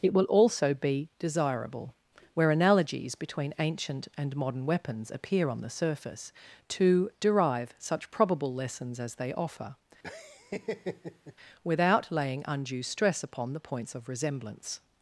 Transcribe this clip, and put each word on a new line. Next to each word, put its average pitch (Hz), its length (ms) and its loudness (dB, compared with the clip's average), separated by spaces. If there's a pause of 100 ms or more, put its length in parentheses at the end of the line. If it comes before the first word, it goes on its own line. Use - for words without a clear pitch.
It 190 120 2
will 190 120 6
also 196 480 4
be 139 360 -2 (100)
desirable, 127 720 -2 (400)
where 160 180 4
analogies 156 640 4
between 147 460 -6
ancient 156 480 -2 (100)
and 143 180 -4
modern 131 300 -4
weapons 135 460 -2
appear 180 380 -2
on 117 120 -4
the 110 80 -8
surface, - 600 -4 (380)
to 180 500 4
derive 151 580 2
such - 320 -4
probable 151 440 2
lessons 127 460 -6
as 120 160 -6
they 127 180 -4
offer, 151 420 -6 (1900)
without 175 480 4
laying 143 360 -2
undue 131 340 -4
stress - 400 0
upon 127 320 -6
the 151 60 -8
points 120 340 -8
of 120 140 -10
resemblance. 127 720 -6 (220)